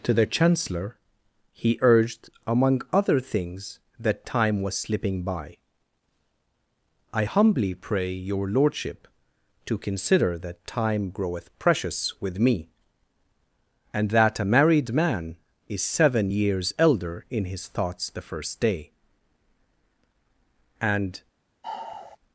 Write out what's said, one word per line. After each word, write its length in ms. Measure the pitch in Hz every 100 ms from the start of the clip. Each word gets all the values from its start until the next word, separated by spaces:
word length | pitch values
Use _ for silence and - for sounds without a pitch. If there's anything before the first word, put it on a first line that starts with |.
To 120 | -
the 100 | 113
Chancellor 720 | 107 - 170 175 - 85 101 _ _ _ _ _ _
he 240 | _ 117 117
urged, 480 | 127 117 117 - - _ -
among 340 | 117 135 131 -
other 280 | 143 196 139
things, 600 | 127 104 87 92 - - _ _
that 260 | 113 104
time 380 | - 123 110 104
was 120 | 95
slipping 460 | - - 107 101 95
by 360 | 90 90 76 - _ _ _ _ _ _ _ _ _ _ _ _ _ _ _
"I 120 | 107
humbly 500 | 107 196 220 156 98
pray 400 | 92 - 101 92
your 340 | 92 95 98 98
Lordship 640 | 117 147 - - - _ _ _ _ _ _ -
to 120 | 107
consider 600 | - 98 - 185 101 85
that 280 | 87 87 -
time 440 | - 110 107 95
groweth 420 | 95 92 87 - _
precious 540 | 170 160 90 - - -
with 160 | 95 90
me, 320 | 123 101 - _ _ _ _ _ _ _ _ _ _ _ _
and 180 | 107 104
that 280 | 113 110 -
a 60 | 98
married 480 | 123 160 156 117
man 420 | 123 170 101 82 85 _ _ _
is 160 | 101
seven 480 | - - 151 123 98
years 460 | 101 104 95 90 -
elder 480 | 165 110 87 85 _
in 140 | 117
his 240 | 90 95 -
thoughts 420 | - 90 - -
the 120 | 90
first 360 | - 80 - -
day... 320 | 117 85 78 _ _ _ _ _ _ _ _ _ _ _ _ _ _ _ _ _ _ _
And 420 | 110 101 95 90 _ _ _ _ - - - - - - _